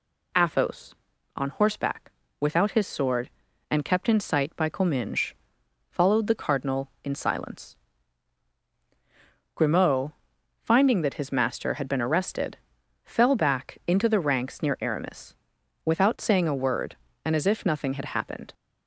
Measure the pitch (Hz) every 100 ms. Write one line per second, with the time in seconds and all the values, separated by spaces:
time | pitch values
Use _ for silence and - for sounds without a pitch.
0 | _ _ _ 185 170 - 117 - - -
1 | _ _ _ - 139 - 214 - 101 -
2 | - _ _ _ 151 170 202 220 202 -
3 | 135 123 120 _ _ _ _ 151 - 185
4 | - 220 - 147 139 - 156 - 185 135
5 | 113 127 - - _ _ _ _ _ -
6 | 185 214 214 226 - 139 139 135 139 _
7 | 139 139 - - - - - - _ _
8 | _ _ _ _ _ _ _ _ _ _
9 | _ _ _ _ _ - 151 170 175 131
10 | 147 _ _ _ _ _ - 240 277 208
11 | 147 - 135 131 120 - 127 - 135 135
12 | 123 165 180 - - - _ _ _ _
13 | _ - 247 240 151 131 - - - 185
14 | 226 208 147 131 131 - 147 - 123 95
15 | 76 - - _ _ _ _ _ - 165
16 | 202 - - 190 165 139 131 95 64 -
17 | _ _ 160 160 160 214 180 151 135 131
18 | 143 - - - - _ _ _